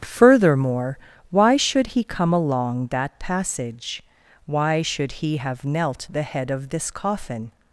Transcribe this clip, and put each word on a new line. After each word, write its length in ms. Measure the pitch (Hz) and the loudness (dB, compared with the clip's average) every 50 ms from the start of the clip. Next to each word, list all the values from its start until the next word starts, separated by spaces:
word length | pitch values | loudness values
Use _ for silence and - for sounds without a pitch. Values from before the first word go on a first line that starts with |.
| - | -14
Furthermore, 920 | - - - 240 247 269 254 196 165 143 135 135 131 123 123 123 131 135 - - - - _ _ _ | -14 4 8 8 8 10 8 6 4 4 4 2 0 -2 -2 -4 -4 -6 -8 -16 -20 -20 _ _ _
why 280 | 175 196 208 226 262 | 2 4 6 6 4
should 300 | 285 - - - 269 254 | 4 2 2 2 0 0
he 160 | - - 247 226 | 2 -2 -2 -2
come 300 | - - - 175 170 175 | -2 -2 0 0 2 2
along 540 | 175 165 143 131 127 123 123 120 123 127 | 2 2 0 0 0 -2 -2 -4 -4 -4
that 320 | 120 - 127 135 139 _ _ | -4 -4 -4 -4 -6 _ _
passage? 840 | - - 180 185 190 - - - 123 117 113 117 - - - - _ _ _ _ _ _ _ _ _ | -6 -4 -4 -4 -4 -4 -6 -6 -8 -8 -10 -12 -12 -12 -12 -12 _ _ _ _ _ _ _ _ _
Why 360 | - 147 147 151 156 160 160 | -4 -2 0 0 2 0 0
should 320 | 160 - - - 143 135 - | 0 -2 -2 -4 -4 -6 -4
he 240 | - - 156 156 | -6 -4 -4 -2
have 300 | 147 127 135 127 127 - | -2 -4 -6 -6 -4 -4
knelt 420 | 139 147 165 170 147 123 - - - | -2 -2 0 0 -2 -4 -6 -12 -6
the 140 | - 147 | -6 -6
head 280 | 151 - - 143 131 123 | -6 -4 -4 -6 -4 -4
of 200 | 135 135 139 135 | -4 -6 -6 -6
this 200 | 165 160 - - | -6 -6 -6 -8
coffin? 600 | - - - 196 208 196 - - 123 113 110 113 _ _ _ _ | -10 -6 -4 -4 -4 -4 -6 -8 -8 -8 -8 -12 _ _ _ _